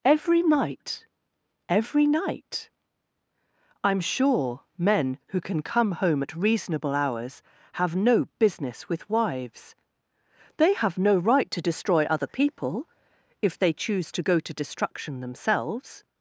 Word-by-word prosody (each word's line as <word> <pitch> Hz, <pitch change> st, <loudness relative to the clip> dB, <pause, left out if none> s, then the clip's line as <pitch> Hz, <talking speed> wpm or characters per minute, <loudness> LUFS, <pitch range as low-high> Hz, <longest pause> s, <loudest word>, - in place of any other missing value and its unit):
Every 310 Hz, +5 st, +5 dB
night 320 Hz, +7 st, 0 dB, 0.7 s
every 240 Hz, -, +3 dB
night! 310 Hz, +5 st, -2 dB, 1.1 s
I'm 195 Hz, -1 st, +2 dB
sure, 175 Hz, -, +1 dB
men 170 Hz, -8 st, +2 dB
who 185 Hz, -, -2 dB
can 175 Hz, -3 st, -3 dB
come 220 Hz, +5 st, +1 dB
home 165 Hz, -4 st, +1 dB
at 140 Hz, +3 st, -4 dB
reasonable 170 Hz, -7 st, 0 dB
hours 130 Hz, -2 st, -2 dB, 0.3 s
have 180 Hz, -1 st, -1 dB
no 225 Hz, +5 st, +4 dB
business 165 Hz, -, 0 dB
with 170 Hz, +4 st, -5 dB
wives: 130 Hz, -, -2 dB, 0.8 s
they 325 Hz, +5 st, +6 dB
have 215 Hz, -, -1 dB
no 200 Hz, 0 st, +4 dB
right 245 Hz, +9 st, +3 dB
to 175 Hz, -, -3 dB
destroy 165 Hz, -1 st, +1 dB
other 150 Hz, -3 st, 0 dB
people, 280 Hz, -, -2 dB, 0.5 s
if 195 Hz, -5 st, 0 dB
they 180 Hz, -3 st, +4 dB
choose 180 Hz, +1 st, -3 dB
to 175 Hz, -, -2 dB
go 175 Hz, 0 st, +3 dB
to -, -, -7 dB
destruction 145 Hz, -1 st, -5 dB
themselves. 215 Hz, -, -3 dB
185 Hz, 130 wpm, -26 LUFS, 155-230 Hz, 1.1 s, they